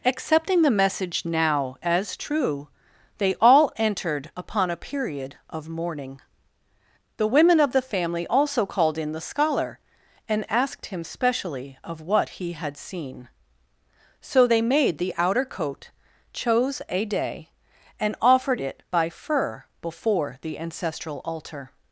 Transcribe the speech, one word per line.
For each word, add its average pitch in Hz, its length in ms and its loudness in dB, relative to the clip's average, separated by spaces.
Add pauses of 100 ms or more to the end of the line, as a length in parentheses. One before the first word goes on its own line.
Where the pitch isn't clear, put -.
Accepting 320 600 2
the 294 80 4
message 196 540 0
now 156 580 0
as 175 340 0
true, 170 520 -4 (500)
they 190 200 0
all 277 380 8
entered 170 560 -2
upon 185 360 -2
a 170 80 -4
period 151 580 -6 (140)
of 156 180 -8
mourning. 156 540 -6 (960)
The 214 100 2
women 320 320 6
of 277 140 2
the 262 80 4
family 170 440 -2
also 269 380 2
called 160 320 0
in 156 140 -4
the 156 100 -6
scholar 269 600 -2 (480)
and 214 200 0
asked - 380 -2
him 175 160 -8
specially 147 800 -4
of 160 180 -10
what 160 280 0
he 175 240 -6
had 156 240 -6
seen. 131 520 -10 (920)
So 254 260 4
they 226 160 2
made 240 360 2
the 185 200 -2
outer 196 260 2
coat, 151 460 -6 (420)
chose 247 560 0
a 190 160 -2
day, 156 460 -4 (480)
and 208 240 -2
offered 254 380 4
it - 320 -6
by 165 180 2
fur 151 540 -2 (160)
before 165 640 -2
the 156 180 -6
ancestral 160 640 -6
altar. 151 480 -10 (200)